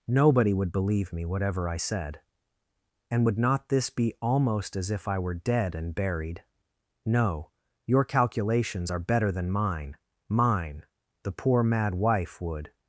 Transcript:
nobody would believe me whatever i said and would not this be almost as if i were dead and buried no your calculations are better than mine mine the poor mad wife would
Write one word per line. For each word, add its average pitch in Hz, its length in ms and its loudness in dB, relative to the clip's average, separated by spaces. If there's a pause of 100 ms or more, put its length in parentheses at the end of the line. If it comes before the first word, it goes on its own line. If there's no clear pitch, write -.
nobody 123 440 6
would 95 200 2
believe 98 420 0
me 85 120 -4
whatever 92 440 -2
i 85 80 -2
said 82 460 -6 (880)
and 117 160 2
would 110 140 2
not 127 320 0
this 135 180 2
be 117 320 -2
almost 117 560 0
as 95 140 -4
if 104 180 -4
i 98 100 -2
were 90 160 -2
dead 98 400 -2
and 82 200 -6
buried 85 480 -4 (640)
no 113 440 0 (360)
your 127 180 2
calculations 113 880 0
are 87 80 -2
better 107 320 0
than 90 200 -2
mine 87 440 -2 (320)
mine 98 580 0 (380)
the 98 80 -4
poor 123 320 0
mad 110 320 0
wife 98 460 -2
would 80 320 -6 (160)